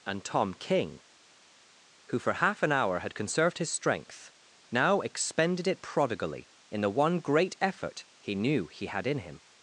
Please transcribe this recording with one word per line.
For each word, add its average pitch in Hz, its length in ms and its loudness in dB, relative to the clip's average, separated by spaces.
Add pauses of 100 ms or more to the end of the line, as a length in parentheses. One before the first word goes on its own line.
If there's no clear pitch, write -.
And 98 180 -6
Tom 107 300 0
King, 131 480 -2 (1080)
who 123 100 -2
for 113 160 0
half 190 280 0
an 160 100 2
hour 104 280 2
had 101 140 -6
conserved 160 440 0
his 165 120 -4
strength, - 640 -4 (380)
now 151 300 4
expended 170 680 0
it 180 160 -2
prodigally 92 640 -2 (220)
in 104 120 -2
the 104 80 4
one 151 300 2
great 160 400 2
effort - 460 -4 (140)
he 104 160 -4
knew 107 320 0
he - 180 -10
had 95 200 -4
in 139 140 -2
him. 76 240 -14 (180)